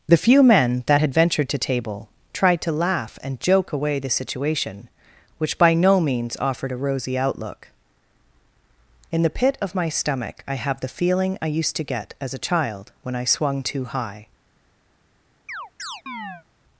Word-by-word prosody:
The 170 Hz, +1 st, +8 dB
few 255 Hz, -, +6 dB
men 125 Hz, -, +6 dB
that 145 Hz, 0 st, +5 dB
had 150 Hz, -3 st, +1 dB
ventured 160 Hz, -3 st, +3 dB
to 140 Hz, -, 0 dB
table 110 Hz, -5 st, -3 dB, 0.2 s
tried 180 Hz, -3 st, +3 dB
to 165 Hz, -, -2 dB
laugh 165 Hz, -6 st, -2 dB
and 135 Hz, -2 st, -7 dB
joke 185 Hz, -2 st, +2 dB
away 145 Hz, 0 st, -1 dB
the 135 Hz, 0 st, -6 dB
situation, 130 Hz, -4 st, -2 dB, 0.5 s
which 155 Hz, -1 st, -2 dB
by 170 Hz, -1 st, +7 dB
no 185 Hz, +3 st, +5 dB
means 120 Hz, -6 st, -2 dB
offered 135 Hz, 0 st, -3 dB
a 125 Hz, -, -4 dB
rosy 130 Hz, -1 st, -2 dB
outlook. 125 Hz, -6 st, -4 dB, 1.4 s
"In 165 Hz, -, 0 dB
the 165 Hz, -, +3 dB
pit 265 Hz, -, 0 dB
of 200 Hz, -1 st, -4 dB
my 175 Hz, -3 st, 0 dB
stomach 140 Hz, -5 st, -3 dB
I 135 Hz, -, -3 dB
have 135 Hz, 0 st, -3 dB
the 130 Hz, -, -5 dB
feeling 185 Hz, +5 st, 0 dB
I 160 Hz, -, -2 dB
used 160 Hz, +1 st, -1 dB
to 155 Hz, -, -4 dB
get 120 Hz, -6 st, -6 dB
as 135 Hz, -1 st, -6 dB
a 130 Hz, -, -6 dB
child 115 Hz, -, -2 dB
when 125 Hz, 0 st, -5 dB
I 125 Hz, -, -3 dB
swung 140 Hz, +1 st, +1 dB
too 130 Hz, +1 st, -3 dB
high." 115 Hz, -4 st, -7 dB
140 Hz, 165 wpm, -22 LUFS, 125-165 Hz, 1.4 s, The